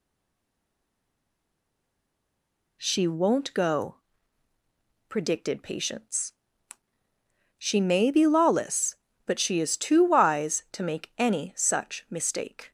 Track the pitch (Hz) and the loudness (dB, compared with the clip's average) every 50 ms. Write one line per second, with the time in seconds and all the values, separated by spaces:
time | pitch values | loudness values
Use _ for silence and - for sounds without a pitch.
0 | _ _ _ _ _ _ _ _ _ _ _ _ _ _ _ _ _ _ _ _ | _ _ _ _ _ _ _ _ _ _ _ _ _ _ _ _ _ _ _ _
1 | _ _ _ _ _ _ _ _ _ _ _ _ _ _ _ _ _ _ _ _ | _ _ _ _ _ _ _ _ _ _ _ _ _ _ _ _ _ _ _ _
2 | _ _ _ _ _ _ _ _ _ _ _ _ _ _ _ _ - - - 202 | _ _ _ _ _ _ _ _ _ _ _ _ _ _ _ _ -6 -4 -2 0
3 | 180 170 165 160 180 202 240 277 277 - _ - 180 165 156 143 101 - - _ | 0 0 0 0 0 2 2 0 -2 -4 _ -2 0 0 0 -2 -4 -6 -12 _
4 | _ _ _ _ _ _ _ _ _ _ _ _ _ _ _ _ _ _ _ _ | _ _ _ _ _ _ _ _ _ _ _ _ _ _ _ _ _ _ _ _
5 | _ _ - 226 160 165 165 - _ 156 135 - - - - - - - - - | _ _ -6 -4 -2 -2 -2 -2 _ -6 -6 -6 -8 -12 -8 -6 -6 -6 -8 -10
6 | _ _ - - - - _ _ _ _ _ _ _ _ - _ _ _ _ _ | _ _ -8 -8 -8 -8 _ _ _ _ _ _ _ _ -20 _ _ _ _ _
7 | _ _ _ _ _ _ _ _ _ _ _ _ - - - 202 190 180 180 185 | _ _ _ _ _ _ _ _ _ _ _ _ -6 -2 0 2 2 4 4 4
8 | 214 269 277 311 311 311 302 320 339 311 202 156 - - - - - - - _ | 4 4 4 4 4 6 4 4 4 4 2 2 -2 -4 -4 -4 -4 -4 -6 _
9 | _ _ _ _ _ - 180 - - - 190 165 160 147 - - - - 302 330 | _ _ _ _ _ -6 -4 -2 -2 -2 0 -2 -2 -2 -4 -6 0 2 4 4
10 | 359 349 330 262 202 160 151 147 151 156 - - _ _ - - 185 165 156 - | 6 6 6 6 6 4 4 0 -2 -4 -6 -6 _ _ -10 -6 -6 -4 -6 -6
11 | - _ _ - 247 240 202 156 185 185 _ - - - 180 147 - _ - - | -10 _ _ -2 0 0 0 -2 -4 -8 _ -4 -2 -2 -2 -2 -4 _ -14 -16
12 | - _ - 165 - - - - - - _ - - - | -12 _ -8 -4 -4 -4 -4 -4 -8 -8 _ -18 -20 -20